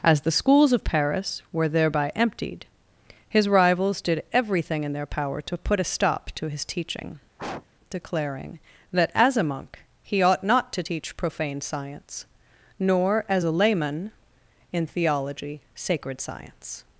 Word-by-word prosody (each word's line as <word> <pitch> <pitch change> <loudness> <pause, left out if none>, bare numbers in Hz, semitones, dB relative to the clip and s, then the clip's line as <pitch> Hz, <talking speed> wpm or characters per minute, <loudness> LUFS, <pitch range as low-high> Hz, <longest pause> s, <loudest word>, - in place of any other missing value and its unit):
As 160 -3 +6
the 160 - 0
schools 275 - +6
of 245 - +2
Paris 155 +5 -1
were 160 -1 +1
thereby 155 -2 +1
emptied, 230 -1 -2 0.6
his 215 -2 +3
rivals 190 0 +4
did 165 -2 -1
everything 175 -10 +1
in 145 - -4
their 145 0 -5
power 145 0 -4
to 175 - -5
put 205 +3 0
a - - -1
stop 185 0 0
to 155 - -5
his 150 -1 -5
teaching, 175 -3 -7 0.7
declaring 160 -4 -6 0.3
that 175 -2 +3
as 250 +3 +5
a 220 - +3
monk 140 -3 -6 0.2
he 200 -2 0
ought 185 +1 +4
not 245 +5 +3
to 180 - -2
teach 165 -2 -6
profane 155 -4 -4
science, 140 0 -8 0.5
nor 190 +3 +2
as 190 -3 +2
a 165 - +1
layman 175 -1 +1 0.6
in 170 -2 -1
theology 145 -3 -2
sacred 135 -7 -4
science. - - -10
170 Hz, 150 wpm, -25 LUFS, 150-195 Hz, 0.7 s, As